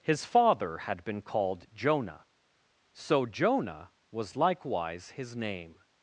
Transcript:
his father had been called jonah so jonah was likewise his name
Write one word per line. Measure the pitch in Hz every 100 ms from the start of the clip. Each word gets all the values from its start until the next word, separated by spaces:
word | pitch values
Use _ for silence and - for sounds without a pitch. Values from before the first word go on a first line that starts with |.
his | - 151
father | - 240 233 131 92 80 -
had | 90
been | 113 104
called | - 113 95 92 -
jonah | 104 127 151 101 76 _ _ _ _ _ _ _
so | - - 147 120
jonah | 98 185 262 117 78 85 _ _
was | 110 104
likewise | 131 170 185 143 95 82 85 -
his | - 123
name | 120 107 92 82 82 _ _